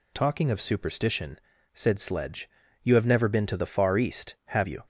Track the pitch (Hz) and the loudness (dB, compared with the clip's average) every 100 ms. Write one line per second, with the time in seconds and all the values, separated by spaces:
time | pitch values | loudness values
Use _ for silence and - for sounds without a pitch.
0 | _ - 143 - 151 104 - 104 82 - | _ -2 -2 0 -2 0 -2 -2 -2 -2
1 | 113 - 76 - _ _ _ - 117 101 | -2 -2 -8 -12 _ _ _ -2 0 0
2 | - 87 69 - - _ _ _ 120 117 | -2 -4 -4 -10 -14 _ _ _ 4 4
3 | 117 120 113 107 104 92 87 - 95 98 | 6 4 4 0 0 -4 -2 2 2 2
4 | 120 - - - - 113 98 - | 0 -4 -12 -16 -4 -2 -2 -6